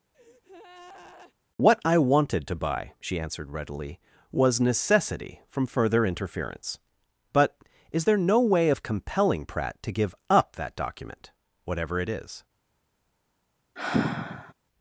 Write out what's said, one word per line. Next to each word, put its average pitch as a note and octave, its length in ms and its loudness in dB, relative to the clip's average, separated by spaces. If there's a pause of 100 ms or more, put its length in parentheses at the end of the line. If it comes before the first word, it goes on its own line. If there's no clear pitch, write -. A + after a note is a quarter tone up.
(1600)
"What A3 280 6
I E3+ 140 4
wanted C3+ 500 2
to - 80 -4
buy," C#2 420 -6
she - 180 -6
answered D#2+ 360 -8
readily, D2 480 -10 (320)
"was B2+ 260 2
necessity B2 880 0
from C3+ 200 -4
further A2+ 380 2
interference! E2+ 760 -6 (540)
But C#3+ 240 2 (360)
is D#3+ 140 0
there G#3+ 120 4
no G3 240 4
way F3+ 300 4
of C#3 140 0
compelling A2 600 0
Pratt - 380 -6
to A2+ 80 -6
give G2+ 240 -2 (160)
up F#3+ 240 4
that D2 220 -10
document - 560 -10 (320)
whatever E2 340 -2
it F2+ 100 -2
is? - 360 -10 (2250)